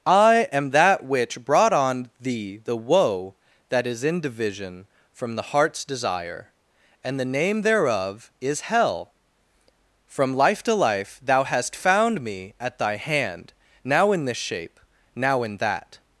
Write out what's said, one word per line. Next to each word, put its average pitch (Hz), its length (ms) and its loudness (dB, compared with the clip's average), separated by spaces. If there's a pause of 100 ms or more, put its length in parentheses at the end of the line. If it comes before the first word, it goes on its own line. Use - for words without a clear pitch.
I 220 460 6
am 139 200 -2
that 165 340 4
which 127 400 -2
brought 196 280 4
on 127 360 0 (100)
thee 110 380 -6
the 117 200 -6
woe 113 580 0 (340)
that 123 160 0
is 120 180 -6
in 165 160 0
division 101 680 -6 (240)
from 117 240 -8
the - 180 -6
Heart's 151 320 0
Desire, 90 680 -8 (500)
and 135 160 -6
the 127 60 -2
name 165 360 -2
thereof 117 720 0 (100)
is 143 200 -4
Hell. 135 520 -2 (920)
From 131 280 -2
Life 160 280 2
to 233 100 0
Life 110 480 0
thou 131 220 4
hast 127 320 -4
found 202 460 2
me 101 380 -10
at 123 200 -8
thy 104 160 0
hand, 104 580 -4 (300)
now 165 280 4
in 170 140 0
this 120 120 -4
shape, - 420 -8 (360)
now 131 280 0
in 104 140 -6
that. 98 440 -6 (180)